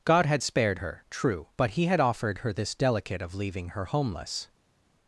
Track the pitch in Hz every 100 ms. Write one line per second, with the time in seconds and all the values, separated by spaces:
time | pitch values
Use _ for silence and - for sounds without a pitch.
0 | - 170 156 147 - - 110 92 85 -
1 | _ - 143 87 - - 123 165 170 180
2 | 127 113 110 98 120 101 104 - 131 107
3 | - 92 90 98 101 92 87 101 92 147
4 | 135 92 - - - _ _ _ _ _